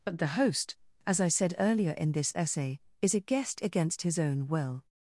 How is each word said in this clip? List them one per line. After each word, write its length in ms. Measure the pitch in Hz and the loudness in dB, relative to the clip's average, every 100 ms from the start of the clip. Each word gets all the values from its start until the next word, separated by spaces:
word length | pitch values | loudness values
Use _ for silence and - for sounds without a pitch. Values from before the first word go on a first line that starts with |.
But 140 | - 170 | -6 -2
the 100 | 151 | -2
host, 500 | 170 269 143 - - - _ | 2 2 2 -6 -10 -20 _
as 160 | - 190 | -2 2
I 60 | 175 | 2
said 280 | - 180 180 | 2 0 2
earlier 320 | 202 226 180 | 2 2 0
in 220 | - 156 | 0 0
this 200 | 151 143 | 0 -2
essay, 440 | 170 165 156 135 139 - _ | -2 -2 -2 -4 -6 -12 _
is 120 | 196 | 0
a 60 | 208 | 0
guest 420 | - 262 262 - | 0 -2 -2 -4
against 400 | 202 185 165 - | -2 0 0 0
his 160 | 175 170 | -2 0
own 300 | 151 139 139 | 0 0 0
will. 360 | 160 135 127 _ _ | -2 -2 -6 _ _